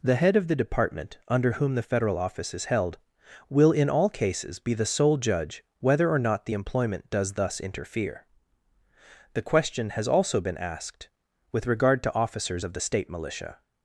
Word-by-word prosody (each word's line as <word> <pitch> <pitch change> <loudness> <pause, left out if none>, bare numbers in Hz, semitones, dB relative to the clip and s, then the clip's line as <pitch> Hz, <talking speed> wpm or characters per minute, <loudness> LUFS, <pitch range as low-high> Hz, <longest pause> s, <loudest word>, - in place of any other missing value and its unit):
The 130 0 +4
head 185 +10 +5
of 205 -5 +4
the 165 - +2
Department 120 -5 -2
under 125 0 +2
whom 140 -1 0
the 120 - -1
Federal 115 -6 0
office 90 +1 -5
is - - -5
held 90 -2 0 0.5
will 150 +3 +7
in 150 -3 +3
all 205 - +3
cases 90 - -3
be 120 +6 -2
the 110 -1 -1
sole 150 +7 +4
judge 105 - -2 0.2
whether 145 +7 +4
or - - +3
not 115 -5 -1
the 110 - -2
employment 105 0 -3
does 100 -2 -1
thus 100 -2 -2
interfere. 95 0 -7 1.1
The - - -3
question 155 -8 +1
has 110 -1 -4
also 190 +1 +3
been 95 -2 -5
asked 85 -4 -9 0.4
with 115 +2 -3
regard 125 +2 +4
to - - -2
officers 110 -5 -2
of 90 -3 -7
the - - -6
State - - -1
militia. - - -9
115 Hz, 180 wpm, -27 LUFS, 100-140 Hz, 1.1 s, will